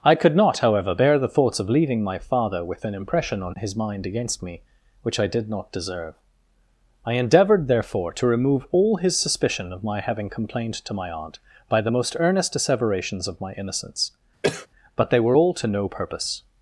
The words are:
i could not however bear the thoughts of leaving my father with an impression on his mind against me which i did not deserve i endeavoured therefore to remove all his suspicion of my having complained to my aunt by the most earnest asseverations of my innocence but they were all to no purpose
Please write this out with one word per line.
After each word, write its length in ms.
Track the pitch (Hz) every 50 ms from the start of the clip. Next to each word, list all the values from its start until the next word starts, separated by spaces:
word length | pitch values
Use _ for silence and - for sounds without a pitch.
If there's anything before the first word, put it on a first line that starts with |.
| -
i 120 | 147 165
could 200 | 165 - 165 151
not 240 | 185 214 170 - -
however 360 | - 117 107 101 92 98 90
bear 240 | 90 127 143 147 139
the 100 | 131 120
thoughts 300 | - - 135 120 - -
of 100 | 104 95
leaving 340 | 120 151 165 139 123 113 104
my 140 | 95 95
father 480 | - - - 131 123 117 101 92 87 87
with 200 | 87 87 - -
an 100 | 110 101
impression 480 | 95 95 - - 170 - - 120 98 92
on 120 | 90 87
his 200 | - 113 101 98
mind 320 | 113 110 107 101 98 92
against 340 | 92 98 117 123 113 - -
me 220 | 92 90 85 - _ _ _ _ _ _ _ _ _
which 160 | 117 - -
i 80 | 104
did 200 | 95 - 117 110 107
not 220 | 107 98 90 _
deserve 440 | - 95 82 90 90 87 82 80 - _ _ _ _ _ _ _ _ _ _ _ _ _ _ _ _ _ _
i 80 | 117 117
endeavoured 540 | 123 127 113 143 175 196 196 214 190 151
therefore 460 | 127 123 113 101 - - 104 87 85 -
to 140 | - 127
remove 400 | 120 117 120 127 139 143 131 - -
all 260 | - 180 196 220 220
his 220 | 170 180 185 175 -
suspicion 540 | - - - - - 127 - - 95 90 92
of 100 | 92 104
my 180 | 107 104 104
having 280 | - - 117 107 101 95
complained 460 | - - 110 - - 123 117 113 104 - _
to 80 | - 107
my 180 | 98 92 87
aunt 280 | 82 80 80 80 - - _ _ - - _ _
by 120 | 113 110
the 100 | 104 120
most 260 | 120 123 120 - - -
earnest 360 | 170 175 190 190 - - -
asseverations 720 | 110 - - 135 113 120 110 98 92 87 - 101 92 90
of 140 | 98 85 -
my 120 | 95 95 101
innocence 580 | 101 98 95 - - - - - - - - _ _ _ _ _ _ - - - - - _ _ _ _ _ _
but 140 | - 117 -
they 100 | - 120
were 180 | 113 117 127
all 180 | 147 170 180 175
to 160 | - - 110
no 180 | 101 101 101
purpose 580 | 92 - - 92 - - - - - - - _ _ _ _